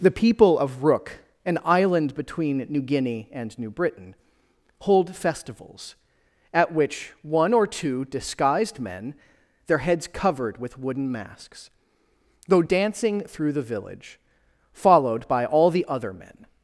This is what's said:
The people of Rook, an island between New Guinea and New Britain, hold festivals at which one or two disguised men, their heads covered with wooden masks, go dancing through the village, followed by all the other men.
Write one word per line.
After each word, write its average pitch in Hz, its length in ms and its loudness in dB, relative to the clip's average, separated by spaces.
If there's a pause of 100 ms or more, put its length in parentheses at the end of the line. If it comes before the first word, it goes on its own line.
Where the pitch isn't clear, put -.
The 180 100 6
people 214 460 6
of 131 260 -4
Rook, 143 360 2 (260)
an 170 180 0
island 175 520 2
between 143 540 -4
New 147 120 -2
Guinea 123 500 -2
and 117 280 -12
New 113 100 -8
Britain, 101 460 -6 (640)
hold 190 360 2
festivals - 760 -8 (580)
at 165 220 2
which 151 380 -2 (100)
one 160 320 0
or 220 140 4
two 135 380 -6
disguised 143 720 -2
men, 104 340 -10 (540)
their 160 100 2
heads 165 300 -2
covered 131 500 -2
with 123 220 -12
wooden 131 320 -4
masks, - 580 -14 (800)
go 180 140 6
dancing 208 640 -2
through 151 260 -4
the 143 100 -4
village, 98 600 -10 (500)
followed 131 580 4
by 123 160 2
all 160 260 4
the 170 160 -2
other 120 240 -6
men. - 340 -20 (180)